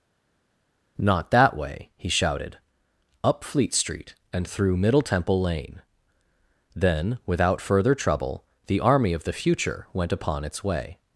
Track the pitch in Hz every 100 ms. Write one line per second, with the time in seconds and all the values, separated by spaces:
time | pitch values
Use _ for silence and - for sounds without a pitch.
0 | _ _ _ _ _ _ _ _ _ -
1 | 101 90 - 120 131 - - - - _
2 | 92 - 85 71 - - _ _ _ _
3 | _ _ 127 - - 147 101 - - 80
4 | - - _ 92 90 - 98 90 104 139
5 | 147 95 85 95 90 80 - - _ _
6 | _ _ _ _ _ _ _ - 92 78
7 | 95 123 - 87 90 - - 98 104 139
8 | - 73 67 - _ _ - 98 107 135
9 | 107 82 87 - 170 170 - - - 95
10 | 85 95 - 73 73 - 101 82 58 -
11 | _